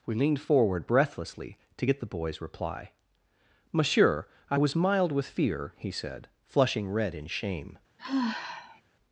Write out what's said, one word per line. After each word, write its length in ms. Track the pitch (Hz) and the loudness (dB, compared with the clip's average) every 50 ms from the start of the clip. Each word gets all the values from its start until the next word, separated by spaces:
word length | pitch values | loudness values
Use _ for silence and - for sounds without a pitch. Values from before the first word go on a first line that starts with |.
| _ | _
We 100 | - 110 | -2 0
leaned 260 | 110 139 156 151 139 | 2 2 2 2 0
forward 460 | - - 151 135 117 101 92 87 - | 2 4 4 6 6 4 2 -2 0
breathlessly 720 | - 117 131 151 - - - 82 - - - 71 62 - _ _ _ _ | 4 4 4 4 4 0 -10 -10 -10 -10 -12 -12 -12 -12 _ _ _ _
to 80 | - - | -2 0
get 160 | 117 135 - | 0 0 0
the 60 | - | -2
boy's 340 | 104 - 87 82 80 80 - | -8 -6 -4 -4 -4 -4 -6
reply. 520 | 82 - - - 90 82 87 - - - _ _ _ _ _ _ _ _ _ _ _ _ _ _ _ _ | -10 -12 -6 -6 -6 -4 -4 -8 -12 -14 _ _ _ _ _ _ _ _ _ _ _ _ _ _ _ _
"Monsieur, 560 | - 160 151 - - 233 185 110 78 73 - _ _ - _ | 0 0 0 2 4 6 6 6 4 0 -4 _ _ -20 _
I 120 | _ 139 | _ 0
was 180 | 143 147 139 - | 2 2 2 2
mild 380 | 165 180 190 202 196 185 165 147 | 2 2 2 2 2 2 2 2
with 120 | 139 135 | -2 -2
fear," 460 | - - - 156 110 80 71 71 73 _ | -2 -2 0 0 0 0 -2 -6 -10 _
he 140 | - - 101 | -8 -8 -6
said, 360 | - - - 71 67 60 62 _ _ _ _ | -6 -6 -8 -8 -8 -10 -14 _ _ _ _
flushing 460 | _ - 139 131 123 - 107 104 95 | _ 2 2 2 2 2 -4 -4 -2
red 260 | 98 110 110 92 78 | -2 -2 -2 -2 -4
in 120 | 78 78 | -8 -10
shame. 500 | 78 - - - 101 92 78 67 - - - _ _ _ _ - 254 269 269 247 226 220 - - - - - - - - - _ _ _ _ _ _ | -8 -8 -6 -4 -4 -4 -4 -8 -10 -16 -20 _ _ _ _ -10 -4 -2 -2 -2 -2 -4 -6 -10 -10 -12 -14 -16 -18 -20 -20 _ _ _ _ _ _